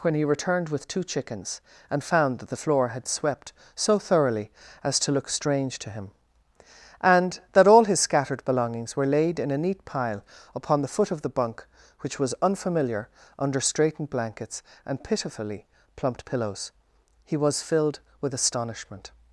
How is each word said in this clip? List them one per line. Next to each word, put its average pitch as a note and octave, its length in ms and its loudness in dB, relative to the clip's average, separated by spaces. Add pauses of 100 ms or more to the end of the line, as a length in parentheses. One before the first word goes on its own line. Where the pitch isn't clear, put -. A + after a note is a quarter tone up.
When E3 140 2
he D3+ 100 2
returned E3 440 0
with D3 180 -4
two F#3 160 -4
chickens - 580 -8 (280)
and C#3+ 140 -2
found C#3 360 2
that G#2+ 100 -16
the B2+ 80 -6
floor C3+ 340 0
had A#2+ 160 -10
swept - 480 -4 (240)
so G#3 240 2
thoroughly B2 500 2 (320)
as C#3 180 -2
to - 120 0
look C#3 160 0
strange C#3 520 -2
to - 100 -10
him, G2+ 220 -10 (920)
and F3+ 360 4 (140)
that F#3+ 160 8
all A3+ 160 10
his G3 160 2
scattered C#3 460 0
belongings A#2 500 -2
were C#3 100 0
laid D#3+ 340 2
in C#3 120 -2
a C#3 60 0
neat F#3 260 -2
pile A#2 400 -4 (320)
upon C#3+ 240 0
the C#3 80 -2
foot G#3 240 0
of D#3+ 80 -4
the C#3 100 -4
bunk A#2 360 -2 (340)
which - 180 -8
was C3 240 -2
unfamiliar D#3+ 680 -2 (280)
under C#3 220 -2
straightened D#3 500 0
blankets A2+ 520 -6 (240)
and C3+ 180 -6
pitifully A2+ 600 -6 (320)
plumped B2+ 260 -4
pillows, A2 480 -6 (540)
he D#3+ 100 -4
was D3 260 0
filled D3+ 380 0 (220)
with C3+ 120 -2
astonishment. A#2 800 -6 (220)